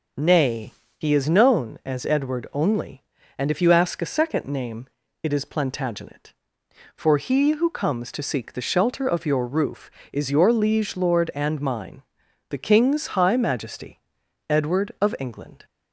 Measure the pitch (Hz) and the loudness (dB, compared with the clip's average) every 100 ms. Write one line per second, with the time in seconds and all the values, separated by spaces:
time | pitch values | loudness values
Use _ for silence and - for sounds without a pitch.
0 | _ - 156 180 139 117 110 _ _ _ | _ -2 4 4 4 -2 -10 _ _ _
1 | 151 147 135 175 254 196 113 110 - 131 | 0 2 4 4 4 4 -2 -10 -8 -6
2 | - 151 131 127 120 143 170 214 95 - | -2 -2 -2 -6 -4 -2 0 0 -4 -14
3 | _ _ _ - 143 151 175 170 180 - | _ _ _ -6 -4 2 4 6 4 -4
4 | - - 320 190 - 139 120 113 131 _ | -4 -2 0 -2 -4 -6 -6 -8 -12 _
5 | _ _ 151 143 - 160 135 - 131 107 | _ _ -2 -2 -2 -4 -4 -2 -6 -6
6 | - - - _ _ _ _ _ - _ | -14 -18 -20 _ _ _ _ _ -20 _
7 | 156 147 - 262 285 302 330 - 175 120 | 2 2 2 2 2 2 -2 0 -2 -2
8 | 120 - 139 139 - - - 175 226 - | -6 -8 -4 -4 -4 -8 -2 0 0 0
9 | 269 175 151 135 123 143 143 - - - | -2 -2 0 -2 0 0 -2 -4 -20 -20
10 | - 143 131 143 196 233 214 220 208 180 | -8 -6 0 4 4 4 2 0 -2 -2
11 | 180 170 170 143 147 156 139 117 92 - | 0 2 0 -2 -2 -2 -2 -4 -8 -14
12 | _ _ _ _ _ 139 - 214 254 294 | _ _ _ _ _ -8 2 4 4 0
13 | - - 180 247 196 123 - - 78 - | -2 0 2 2 0 -2 -6 -12 -14 -16
14 | _ _ _ _ - 151 151 185 196 - | _ _ _ _ 0 0 2 -2 -2 -2
15 | 208 208 131 107 - - - _ _ | -2 -2 -6 -8 -16 -18 -20 _ _